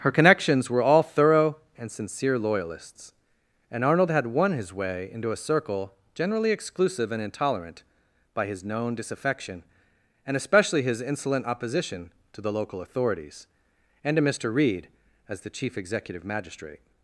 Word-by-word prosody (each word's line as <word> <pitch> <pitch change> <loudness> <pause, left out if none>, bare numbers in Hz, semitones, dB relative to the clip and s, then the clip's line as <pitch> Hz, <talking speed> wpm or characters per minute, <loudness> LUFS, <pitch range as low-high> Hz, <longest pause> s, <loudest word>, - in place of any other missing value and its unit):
Her 140 - +3
connections 155 -3 +7
were 125 0 +2
all 155 +5 +7
thorough 155 0 +5 0.2
and 115 -3 -11
sincere 125 +5 -2
loyalists, 105 -7 -5 0.6
and 120 +2 -3
Arnold 170 +5 +5
had 150 -5 +2
won 155 +12 +2
his 105 - -6
way 95 -1 -5
into 115 0 -4
a 110 - -4
circle 100 -11 -2 0.2
generally 220 +7 0
exclusive 185 - -1
and 115 -1 -3
intolerant 105 - -4 0.5
by - - -2
his 100 -3 -8
known 115 +3 -4
disaffection, 115 -6 -5 0.6
and 135 - -3
especially 175 +5 +4
his 125 -2 -2
insolent 135 -2 -2
opposition 120 - -4 0.2
to - - -17
the 105 -1 -4
local 105 -3 -5
authorities, 105 - -4 0.5
and 150 +2 -1
to 160 - +4
Mister 130 -5 0
Reed 110 - +1 0.4
as - - -9
the - - -11
chief - - -6
executive 90 0 -7
magistrate. 105 -4 -9
125 Hz, 150 wpm, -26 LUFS, 105-150 Hz, 0.6 s, connections